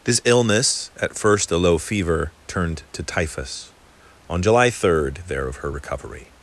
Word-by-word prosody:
"This 120 Hz, 0 st, +3 dB
illness, 120 Hz, 0 st, +4 dB
at -, -, -4 dB
first 105 Hz, -3 st, +2 dB
a 85 Hz, -, +2 dB
low 85 Hz, -1 st, +4 dB
fever, 85 Hz, -4 st, -2 dB
turned 85 Hz, -5 st, -4 dB
to -, -, -8 dB
typhus. -, -, -6 dB, 0.5 s
On 85 Hz, +1 st, -3 dB
July 120 Hz, +5 st, +5 dB
third 80 Hz, -, 0 dB
there 65 Hz, -7 st, -4 dB
of 65 Hz, +2 st, -9 dB
her 75 Hz, -, -7 dB
recovery. 70 Hz, 0 st, -11 dB
90 Hz, 160 wpm, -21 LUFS, 80-110 Hz, 0.5 s, July